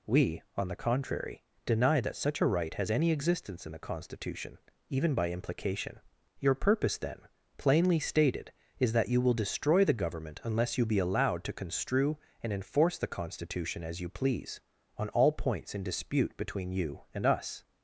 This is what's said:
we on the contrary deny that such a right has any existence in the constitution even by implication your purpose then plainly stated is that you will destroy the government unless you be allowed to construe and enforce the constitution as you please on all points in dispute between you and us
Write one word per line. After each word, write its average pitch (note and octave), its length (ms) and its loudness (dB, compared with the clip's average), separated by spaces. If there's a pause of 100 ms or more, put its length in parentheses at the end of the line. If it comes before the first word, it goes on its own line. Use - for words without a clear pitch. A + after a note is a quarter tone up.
we G#2+ 340 2 (140)
on G2 120 0
the F2+ 80 -4
contrary - 680 -2 (240)
deny B2 340 4
that - 140 -4
such - 260 -2
a F3 60 4
right E2+ 260 0
has G2 180 -2
any D#3 220 2
existence D3 540 -2
in D#2+ 80 -8
the D#2+ 60 -12
constitution - 760 -6 (300)
even C#3+ 260 0
by F2 160 0
implication - 720 -4 (400)
your C3+ 140 4
purpose - 420 2
then - 240 -8 (380)
plainly E3 420 4
stated - 540 2 (240)
is A2+ 160 2
that A2+ 160 2
you B2 100 4
will B2+ 140 4
destroy D3 500 2
the E3 100 2
government D#2+ 480 -4
unless A#2 360 0
you A#2+ 80 4
be G#2+ 140 2
allowed F#2 440 0
to - 80 -4
construe C3 680 -2 (240)
and A2 120 -2
enforce D3 440 2
the G#2+ 100 -2
constitution E2+ 760 -6
as E2+ 160 -6
you F2 80 -4
please - 540 -4 (340)
on G#2+ 140 -4
all C3+ 240 4
points - 400 -2
in G2 100 -4
dispute F#2+ 540 -2
between F#2 340 -4
you E2+ 320 -2 (100)
and G2+ 120 -2
us - 380 -2 (200)